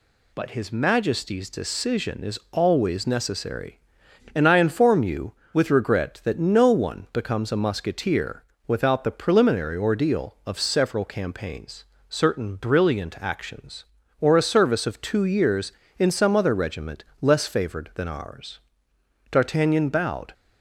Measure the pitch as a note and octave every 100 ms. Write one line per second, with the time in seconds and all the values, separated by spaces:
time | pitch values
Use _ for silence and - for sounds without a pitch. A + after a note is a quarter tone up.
0 | _ _ _ - - B2 G#2 A2+ D#3 A#3
1 | G3 A#2+ - F#2+ F#2+ - F#2+ - B3 A#3
2 | - - G2 G2+ _ - F3 D#3+ G2+ F2+
3 | B2+ B2 - F#2+ - B1 G1+ _ _ _
4 | _ _ - D#3 D#3 F3 E3 - A#3+ G3+
5 | G2+ D2 C#2+ _ _ D3+ D#3+ C#3 A2 G2+
6 | C#2+ - B2 A2+ E3+ G#3+ B3 G3+ F2+ A1+
7 | F#2+ - - A2 G#2+ G#2+ G#2+ G#2 - -
8 | G3 B2+ C2+ - _ _ - A#2 C3+ C3
9 | - - - F#3+ A#3+ G#2+ D#2 E2+ G#2+ A2
10 | D3+ G2 C2 _ - G2 - D3+ C3 A2
11 | G2 - F2+ - F#2+ C2+ G1+ - _ _
12 | _ - D#3+ C#3+ G#2+ F#2+ A#2 D3 F#3 A2
13 | E2+ - G2 E2+ - - - - - _
14 | _ _ D3+ E3 D#3+ A3+ E3 A2+ A#2 -
15 | - G#3+ F#3+ G3+ D3 G2 G2 _ _ _
16 | F#3 - G3+ G#3 F#3 G2+ E2 - D#2 D2+
17 | - _ C#3 D3+ - A2 F2+ D#2+ D#2 -
18 | F2 C#2+ G1+ - - - _ _ _ _
19 | _ _ _ C#3 B2 D#3+ D#3 D#3 D3 D#3
20 | F3 C#2 - - _ _